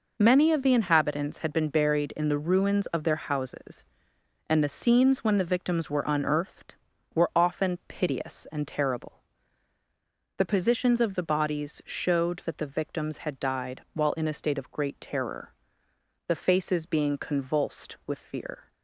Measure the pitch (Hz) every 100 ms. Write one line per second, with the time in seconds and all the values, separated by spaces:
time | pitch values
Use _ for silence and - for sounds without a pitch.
0 | _ _ 214 269 320 311 262 247 196 165
1 | 151 147 147 - 160 160 156 151 151 151
2 | 147 - 151 147 151 185 196 202 - 165
3 | 151 156 - 139 131 - - - _ _
4 | _ _ _ _ _ 160 147 - 233 240
5 | 262 262 220 202 170 180 - 170 160 147
6 | - 147 139 151 190 - - _ _ _
7 | _ 160 165 170 175 - 185 180 _ -
8 | 170 135 - - - 151 147 - 139 123
9 | - _ _ _ _ _ _ _ _ _
10 | _ _ _ _ 185 196 185 240 247 240
11 | 226 190 170 151 156 151 147 - - -
12 | - 175 170 170 - - 143 160 156 -
13 | 151 147 156 143 135 131 127 131 _ -
14 | 151 - 160 151 151 139 - - 143 -
15 | - 139 120 58 - _ _ _ _ _
16 | _ _ - 165 - 185 - 175 160 156
17 | 147 143 - 143 131 151 143 - - -
18 | - 143 - 131 - - _ _